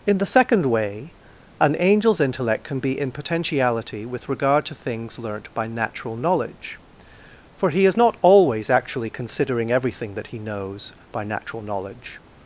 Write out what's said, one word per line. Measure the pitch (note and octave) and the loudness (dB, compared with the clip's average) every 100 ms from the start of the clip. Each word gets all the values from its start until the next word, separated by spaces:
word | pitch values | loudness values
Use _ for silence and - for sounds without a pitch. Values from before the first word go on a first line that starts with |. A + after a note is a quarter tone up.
| - | 2
In | G3 | 2
the | |
second | G3 B3+ B3 G#3+ | 4 4 6 4
way | C#3 A2+ G#2+ G#2 D#3 - - - - - | 4 2 0 -6 -14 -18 -20 -20 -20 0
an | D3+ | 2
angel's | D#3 F3+ G#3 A3 F#3 | 4 4 4 4 2
intellect | C#3 B2+ A#2 A2 | 0 0 -2 -2
can | - C3+ | -2 -4
be | C3+ C3+ | -2 -2
in | C#3 | -4
potentiality | C#3+ - E3 D3+ C#3+ B2+ A2+ - A2 | -6 -6 -4 -2 0 2 0 -4 -10
with | A#2 B2 - | -8 -10 -6
regard | C3+ C#3 D3 | -2 2 2
to | D3 | 0
things | C#3+ C#3 A2+ A#2 - | -8 -6 -6 -8 -8
learnt | A2+ G#2+ - | -8 -8 -8
by | - A2+ | -6 -6
natural | A2+ A2 - A#2 | -4 -4 -6 -10
knowledge; | A2+ D#3 F3 A2+ - - - - - - - - - - | -4 0 0 -2 -10 -16 -18 -20 -20 -20 -20 -20 -20 -20
for | - F#3 | -4 -2
he | D#3 | 4
is | F#3+ | 2
not | G3+ A#3+ - | 4 2 6
always | F3+ G3 E3 A2 G#2+ | 8 8 6 0 2
actually | B2 - C3 A2+ | 2 2 -6 -6
considering | - A#2+ - C3+ A#2+ A2+ | -6 -8 -4 -2 0 2
everything | B2 B2+ - G#2+ | 0 0 -4 -8
that | G2 - | -8 -10
he | A#2 | -10
knows | G#2+ G2+ G2 G2+ - - - | -6 -6 -6 -8 -14 -16 -10
by | A#2 | -8
natural | G#2 G#2+ - A2+ | -4 -6 -6 -10
knowledge. | G#2 G2+ G2 B2+ - - - - | -6 -6 -6 -12 -18 -18 -20 -20